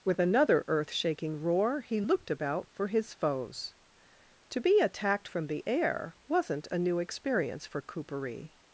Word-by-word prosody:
With 185 -1 +1
another 225 +12 +5
earth 155 -1 0
shaking 155 -2 -1
roar 200 - +2
he 225 -3 -2
looked 290 - +1
about 150 -1 -2
for 200 +1 -2
his 220 +1 0
foes. 140 -6 -3 0.7
To - - -3
be 400 +3 +7
attacked 205 - +1
from 165 -4 -4
the 150 -1 -4
air 320 +8 0
wasn't 320 - 0
a 175 - 0
new 175 0 +1
experience 210 - -2
for 145 - -6
Kuperee. 145 -2 -8
175 Hz, 160 wpm, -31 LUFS, 155-225 Hz, 0.7 s, be